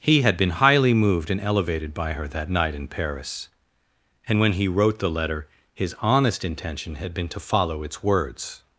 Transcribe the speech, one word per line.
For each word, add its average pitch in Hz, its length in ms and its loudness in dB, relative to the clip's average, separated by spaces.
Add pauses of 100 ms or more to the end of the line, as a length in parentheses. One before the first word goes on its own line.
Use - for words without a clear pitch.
He 151 200 6
had 104 120 6
been 90 140 2
highly 131 460 4
moved 98 340 2
and 95 100 -2
elevated 85 540 -2
by 80 200 -4
her 76 140 -6
that 78 220 -6
night 82 240 0
in 71 140 -10
Paris. 73 640 -8 (760)
And 107 120 2
when 107 140 4
he 98 140 0
wrote 104 300 2
the 92 140 -2
letter 80 360 -4 (260)
his 92 260 -4
honest 123 420 2
intention 80 520 -6
had 85 200 -8
been 85 140 -4
to - 100 -10
follow 82 460 0
its - 180 -10
words. 87 600 -2 (160)